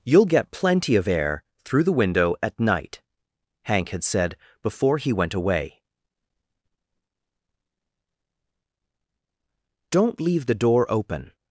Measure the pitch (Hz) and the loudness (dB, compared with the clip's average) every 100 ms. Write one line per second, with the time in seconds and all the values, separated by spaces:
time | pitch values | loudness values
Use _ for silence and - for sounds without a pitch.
0 | 120 160 208 160 - - 185 185 175 107 | 4 4 6 0 0 -4 0 0 2 0
1 | 95 87 73 76 _ _ - 135 165 147 | 2 0 -2 -4 _ _ -2 0 2 2
2 | 98 90 87 - 110 - 113 87 - - | 2 2 2 0 -6 -2 0 0 -4 -20
3 | _ _ _ _ _ _ - 101 87 90 | _ _ _ _ _ _ -2 -2 -2 -8
4 | - 101 87 - _ _ 110 - 135 151 | -4 -2 -4 -6 _ _ -10 -2 0 0
5 | 135 101 85 95 90 87 71 _ _ _ | -2 -2 -2 -2 -2 -2 -4 _ _ _
6 | _ _ _ _ _ _ _ _ _ _ | _ _ _ _ _ _ _ _ _ _
7 | _ _ _ _ _ _ _ _ _ _ | _ _ _ _ _ _ _ _ _ _
8 | _ _ _ _ _ _ _ _ _ _ | _ _ _ _ _ _ _ _ _ _
9 | _ _ _ _ _ _ _ _ _ 175 | _ _ _ _ _ _ _ _ _ 0
10 | 226 - 165 170 123 107 117 120 - 110 | 0 0 -2 -2 -2 0 2 2 2 -2
11 | - 78 64 _ _ | -4 -10 -10 _ _